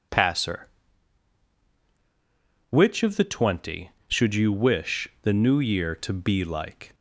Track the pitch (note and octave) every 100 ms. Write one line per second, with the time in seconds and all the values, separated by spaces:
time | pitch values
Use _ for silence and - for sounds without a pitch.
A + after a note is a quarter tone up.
0 | _ - F2+ E2+ - F2 - _ _ _
1 | _ _ _ _ _ _ _ _ _ _
2 | _ _ _ _ _ _ _ C3 G#3 -
3 | - - G3+ - A2 E2+ - E2 E2+ _
4 | _ - A2+ G#2 G#2+ G2+ B2 F2+ - -
5 | - _ G#2+ G#2 A#2 C#3+ B2 G2 E2 D#2+
6 | - F#2+ G2 F#2+ E2 D#2 - - - _